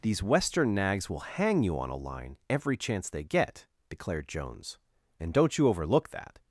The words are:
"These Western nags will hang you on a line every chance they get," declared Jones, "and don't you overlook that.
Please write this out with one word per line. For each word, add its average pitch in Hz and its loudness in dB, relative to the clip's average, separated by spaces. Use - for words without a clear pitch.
"These 107 0
Western 135 2
nags 98 0
will 78 -4
hang 196 2
you 90 2
on 65 -4
a 65 -4
line 67 -10
every 135 0
chance 101 -4
they 76 -6
get," - -2
declared 80 -6
Jones, 62 -10
"and 82 -4
don't 147 4
you 147 6
overlook 95 2
that. - -14